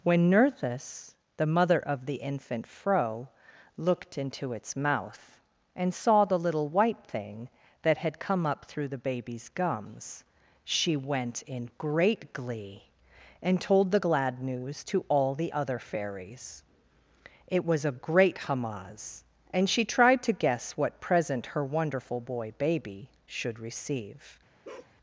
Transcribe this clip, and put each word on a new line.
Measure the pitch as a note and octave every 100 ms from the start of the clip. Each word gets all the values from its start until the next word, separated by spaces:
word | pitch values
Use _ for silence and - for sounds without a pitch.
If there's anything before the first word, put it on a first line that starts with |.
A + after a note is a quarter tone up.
When | F3 E3+ F3
Nerthus, | G3 C4+ - B2 B2+ - - - _ _ -
the |
mother | D#3 E3 F3 E3
of | - C#3 B2+
the |
infant | C#3 C3+ C3+ - A#2
Fro, | - - G3 F#3+ A#2 A2+ C3 _ - - - -
looked | E3 F3 - -
into | C#3 - C3+
its | A2+ -
mouth | C3+ D3 C3 F#2+ - - _ _ _ _
and | - F3+
saw | - - G#3+
the | G3 F3+
little | E3+ D#3 D3
white | F3 A3+ - -
thing | A2+ G#2 G#2+ B2 _ _ _
that | D#3+ D3+
had | E3 -
come | - F#3 D#3+
up | C#3
through | - - C#3+
the | C3
baby's | C3+ B2 A#2 A#2 -
gums, | - F3+ A2 G2+ A#2 - - _ _ _ _
she | - - F#3 D3
went | C3+ C#3 A#2+ A#2
in | - B2+ A#2 _
great | D#3 D#3 F#3+ A3 D#3
glee | - B2 A2+ G2+ G2+ _ _ _ - - _
and | F#3 F#3
told | - G3 F#3+
the | G3+
glad | F3+ D3+ C3 B2+
news | C3 B2+ B2+ D3
to | - F#3+ -
all | D3 C3+
the | C#3 E3+
other | D3 C3+ B2
fairies. | - G#2+ G#2 G2 F#2 B2 - - _ _ _ _ _ _ - - -
It | F3+
was | E3+ D#3+
a | D3
great | B2+ - E3+ F#3+ - -
hamaz | C3 A#2 G#2 F#2+ A2 - - _ _ _
and | F#3 F#3+
she | -
tried | A3 - B3 C4
to | -
guess | G3 D3 A#2+ -
what | - C#3 -
present | - F3 D#3 B2+ -
her | D#3
wonderful | C#3 D3+ D#3 C3+ - B2
boy | A#2 A#2+ A2 -
baby | D3 E3 A2+ G2 B2 _
should | _ - B2+ A2+
receive. | A2+ - - C#3 G2+ C3 - - _ _ - C5 - _